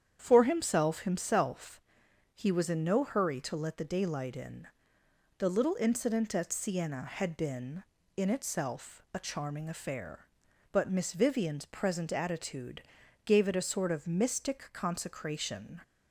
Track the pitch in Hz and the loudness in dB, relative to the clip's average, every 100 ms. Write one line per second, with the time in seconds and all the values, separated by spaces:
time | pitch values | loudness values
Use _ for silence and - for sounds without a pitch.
0 | _ _ - 240 240 339 - 165 156 165 | _ _ 8 8 8 2 2 2 2 0
1 | 190 185 - 214 131 - - - _ _ | -2 -2 2 2 2 -4 -16 -20 _ _
2 | _ _ _ - 202 175 170 160 160 220 | _ _ _ -2 0 2 2 0 2 2
3 | 285 214 180 131 - 160 156 - 156 180 | 2 0 0 0 -6 -4 -6 -6 -4 -2
4 | 190 147 131 127 123 120 165 _ _ _ | 0 -2 -6 -8 -12 -14 -16 _ _ _
5 | _ _ _ _ 185 185 285 381 226 233 | _ _ _ _ 0 2 2 2 2 2
6 | 233 226 220 185 170 - - 185 165 135 | 0 0 0 -2 -2 -6 -4 -2 -2 -6
7 | 127 - 190 160 156 127 127 165 - _ | -8 -4 -4 -2 -4 -4 -8 -10 -14 _
8 | _ - 190 269 - - 135 120 - - | _ -2 0 0 -2 -4 -4 -6 -12 -20
9 | _ 185 - - 147 147 156 165 - 131 | _ -10 -6 -6 -6 -6 -8 -8 -6 -6
10 | 87 - - _ _ _ _ 196 180 185 | -8 -14 -20 _ _ _ _ 2 4 0
11 | - 165 262 269 165 147 - - 196 170 | -2 2 4 4 -2 -4 -8 -2 0 0
12 | 165 151 175 170 - 139 123 127 - - | -2 -2 -2 -4 -6 -10 -10 -14 -18 -20
13 | - _ - 208 196 185 - 208 185 160 | -20 _ 6 6 6 0 -2 -2 0 0
14 | 170 175 247 - - 269 - - 180 175 | 0 2 2 0 -4 -6 -10 -4 -4 -2
15 | 170 - 156 151 - 101 104 165 - _ | -8 -8 -6 -4 -6 -6 -10 -16 -20 _
16 | _ | _